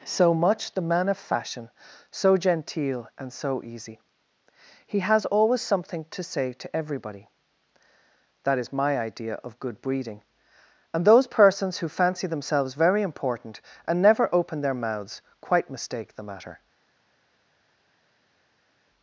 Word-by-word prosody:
so 175 -2 +3
much 175 +7 +1
the 190 - -2
man 170 +2 +1
of 200 - 0
fashion! 120 -9 -5 0.4
so 190 -1 +4
genteel 155 - -2
and 130 -2 -10
so 135 0 -4
easy! 115 -1 -13 0.9
He 205 - -1
has 215 +3 +3
always 220 +4 +3
something 175 -4 -3
to 180 - -8
say 135 -7 -4
to 125 - -11
everybody. 135 -11 -6 1.2
That 135 -1 +2
is 125 +1 -6
my 140 +1 +1
idea 115 0 -5
of 120 -1 -13
good 120 -5 -8
breeding; 130 -6 -5 0.7
and 165 +2 -1
those 235 +5 +9
persons 195 -4 +5
who 165 - -4
fancy 180 +3 0
themselves 145 -5 -2
very 175 +8 +3
important 125 - -5 0.3
and 170 +1 +1
never 215 +2 +5
open 170 -4 0
their 140 -1 0
mouths 110 -5 -6 0.2
quite - - +1
mistake - - -8
the - - -12
matter." 100 -3 -13
150 Hz, 135 wpm, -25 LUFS, 125-185 Hz, 1.2 s, those